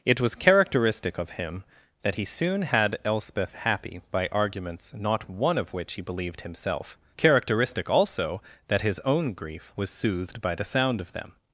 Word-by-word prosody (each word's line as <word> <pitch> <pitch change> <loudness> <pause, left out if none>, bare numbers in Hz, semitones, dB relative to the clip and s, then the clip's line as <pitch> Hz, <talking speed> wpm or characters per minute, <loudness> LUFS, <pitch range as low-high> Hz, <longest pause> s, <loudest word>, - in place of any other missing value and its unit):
It 125 0 +4
was 120 -2 +2
characteristic 125 - +4
of 85 -1 -5
him 90 +2 -7 0.4
that - - 0
he 105 - -3
soon 180 - 0
had 110 - +3
Elspeth 110 0 -2
happy - - -2
by 90 -1 0
arguments 95 -4 -3
not 105 0 -2
one 140 - +1
of - - -3
which 90 -2 -6
he 100 - -8
believed 90 -1 -7
himself; 85 -1 -6 0.2
characteristic - - +4
also - - +2 0.3
that 100 - +2
his 105 -2 0
own 135 - +1
grief 80 -1 -12
was 100 -2 -2
soothed 95 0 -1
by 90 -5 -2
the 100 - -4
sound 130 -1 +1
of 90 - -14
them. - - -10
105 Hz, 170 wpm, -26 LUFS, 90-120 Hz, 0.4 s, It